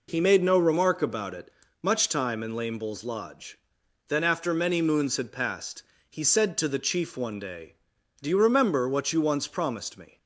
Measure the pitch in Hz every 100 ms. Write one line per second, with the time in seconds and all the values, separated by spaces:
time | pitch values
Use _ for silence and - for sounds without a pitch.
0 | - 165 180 196 185 185 170 160 185 175
1 | 131 107 98 90 - _ _ _ 180 214
2 | - 151 127 110 113 113 117 113 110 104
3 | 117 113 85 73 - - _ _ _ _
4 | _ 151 170 165 175 165 175 170 165 151
5 | 139 - 117 - 120 92 - - _ _
6 | _ - 151 240 214 160 151 131 - 180
7 | 165 - 120 104 98 87 80 _ _ _
8 | _ _ 143 190 226 262 233 143 123 139
9 | 135 160 151 143 - - 156 110 - 92
10 | 80 _